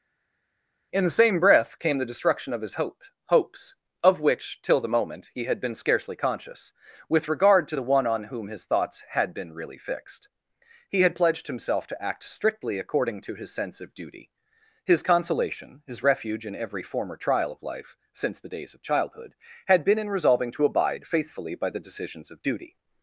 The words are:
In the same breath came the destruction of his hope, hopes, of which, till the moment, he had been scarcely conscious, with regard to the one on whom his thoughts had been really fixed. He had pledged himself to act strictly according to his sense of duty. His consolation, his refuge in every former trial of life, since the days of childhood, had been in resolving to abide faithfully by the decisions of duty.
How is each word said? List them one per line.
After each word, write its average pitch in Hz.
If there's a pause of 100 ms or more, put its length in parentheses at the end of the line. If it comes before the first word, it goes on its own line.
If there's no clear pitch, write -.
(920)
In 190
the 170
same 220
breath 156
came 143
the 131
destruction 131
of 113
his 107
hope, - (240)
hopes, - (280)
of 175
which, 147
till 147
the 113
moment, 92
he 120
had 117
been 120
scarcely 113
conscious, - (360)
with 156
regard 180
to 156
the 135
one 131
on 110
whom 107
his 104
thoughts -
had 113
been 87
really 78
fixed. - (600)
He 196
had 180
pledged 165
himself 117
to -
act 98
strictly 123
according 113
to 107
his 98
sense 98
of 90
duty. - (520)
His 165
consolation, 139
his 120
refuge 113
in 98
every 98
former 95
trial 101
of -
life, 67 (180)
since -
the 90
days 80
of -
childhood, - (320)
had 175
been 208
in 208
resolving 127
to 147
abide 78
faithfully 92
by 95
the 95
decisions 87
of 82
duty. - (260)